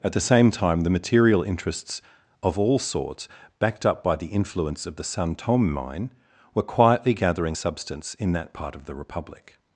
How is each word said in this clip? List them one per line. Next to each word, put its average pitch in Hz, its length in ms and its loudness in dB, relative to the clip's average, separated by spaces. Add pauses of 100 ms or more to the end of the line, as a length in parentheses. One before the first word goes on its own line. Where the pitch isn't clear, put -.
At 98 100 -2
the 107 60 2
same 120 320 6
time 85 300 2
the 82 80 0
material 104 540 4
interests - 580 -6 (400)
of 92 160 0
all 117 220 2
sorts, - 480 -8 (320)
backed 107 260 -2
up 101 180 0
by 87 120 2
the 85 120 -10
influence 87 580 -4
of 85 100 -10
the 80 80 -12
San 85 320 -4
Tome 117 360 0
mine, 71 400 -8 (420)
were 107 100 0
quietly 120 500 4
gathering 85 420 0
substance 78 640 -6
in 92 180 0
that 85 200 -4
part 73 220 -10
of - 100 -16
the 71 100 -10
Republic. - 640 -12 (180)